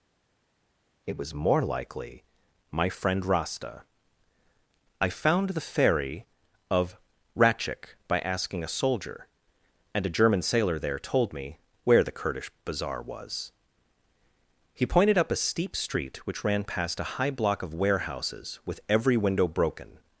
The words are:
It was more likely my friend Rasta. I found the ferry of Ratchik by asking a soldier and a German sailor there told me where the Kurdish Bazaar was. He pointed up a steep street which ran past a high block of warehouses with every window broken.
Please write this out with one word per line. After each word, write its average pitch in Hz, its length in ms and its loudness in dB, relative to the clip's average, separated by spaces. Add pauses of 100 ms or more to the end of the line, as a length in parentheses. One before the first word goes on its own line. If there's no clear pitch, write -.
(1040)
It 87 120 -6
was 76 160 -8
more 95 280 2
likely 64 640 -6 (480)
my 82 160 2
friend 92 380 0
Rasta. 78 560 -2 (1200)
I 95 80 2
found 185 400 0
the 165 100 -2
ferry 82 640 0 (460)
of 90 260 0 (420)
Ratchik - 580 0 (120)
by 90 120 2
asking 92 440 -4
a - 100 -8
soldier 113 540 -2 (680)
and 98 120 0
a 85 100 -2
German 110 240 6
sailor 90 400 0
there 71 180 -2
told 123 360 0
me 71 240 -8 (260)
where 113 220 8
the - 80 -4
Kurdish 67 380 -6 (140)
Bazaar 76 380 -6
was. 55 480 -10 (1200)
He 131 120 0
pointed 196 320 4
up 165 140 0
a 92 40 0
steep - 380 -4
street - 500 -6
which - 200 -6
ran 104 180 2
past 87 380 -4
a - 140 -6
high 135 160 -2
block 107 320 0
of 80 120 -8
warehouses 82 880 -2
with - 240 -6
every 117 300 4
window 95 300 4
broken. 78 540 -2 (180)